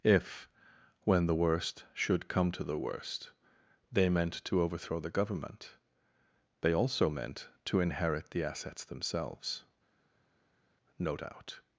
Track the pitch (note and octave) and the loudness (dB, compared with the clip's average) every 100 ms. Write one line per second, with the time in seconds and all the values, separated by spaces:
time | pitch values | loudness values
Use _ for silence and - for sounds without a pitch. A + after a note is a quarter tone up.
0 | A2 F#2+ - - - _ - - _ _ | 8 6 4 -16 -18 _ -20 -20 _ _
1 | - F#2 E2+ E2 E2 E2 - - - - | 4 4 4 4 4 2 -2 -10 -18 -6
2 | - F2+ - - F2+ - D2+ D2+ B1 G1+ | 0 0 0 0 0 0 -4 -4 -4 -6
3 | - - - _ _ _ _ _ _ A2 | -10 -12 -14 _ _ _ _ _ _ 2
4 | F#2 F2 E2+ - - F#2 E2+ E2+ - E2 | 4 4 2 -4 0 2 2 -2 -6 -6
5 | D#2+ - G#2 F#2 C#2 - - - _ _ | -2 -2 -2 -4 -8 -12 -18 -20 _ _
6 | _ _ _ _ _ _ E2 E2+ B2+ - | _ _ _ _ _ _ 2 4 2 2
7 | E2 C#2+ A1+ - - _ - G2 F2 C#2 | 0 0 -6 -10 -16 _ 0 2 2 0
8 | E2+ D2+ - F2+ D2+ - - - - C2+ | -2 -2 -4 -4 -4 -6 -12 -12 -12 -8
9 | - E2+ D2 - - - _ _ _ _ | -4 -4 -6 -8 -10 -10 _ _ _ _
10 | _ _ _ _ _ _ _ _ _ _ | _ _ _ _ _ _ _ _ _ _
11 | E2+ D2 C#2+ - - - _ | -4 -4 -8 -14 -18 -18 _